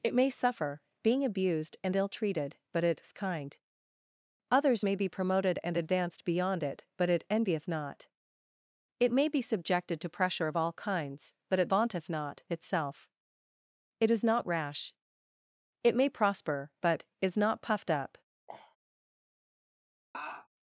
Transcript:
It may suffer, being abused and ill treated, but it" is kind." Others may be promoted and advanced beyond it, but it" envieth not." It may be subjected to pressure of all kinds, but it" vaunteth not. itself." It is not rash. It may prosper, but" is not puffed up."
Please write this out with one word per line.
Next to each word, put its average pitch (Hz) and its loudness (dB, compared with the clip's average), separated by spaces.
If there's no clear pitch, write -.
It 233 0
may 254 4
suffer, 160 -2
being 254 4
abused 185 0
and 185 0
ill 196 0
treated, 175 -4
but 170 0
it" 170 2
is - -12
kind." 147 -6
Others 262 4
may 202 2
be 185 0
promoted 185 0
and 175 -2
advanced 175 -2
beyond 180 0
it, - -6
but 175 2
it" 175 2
envieth 202 0
not." 151 -6
It 240 4
may 277 4
be 285 0
subjected 180 -2
to 170 -6
pressure 180 0
of 151 -4
all 165 0
kinds, 151 -6
but 190 2
it" 180 2
vaunteth 196 0
not. 151 -6
itself." 160 -4
It 220 4
is 226 2
not 233 2
rash. 160 -4
It 240 4
may 269 4
prosper, 151 -2
but" 170 0
is 185 0
not 208 0
puffed - -4
up." 143 -2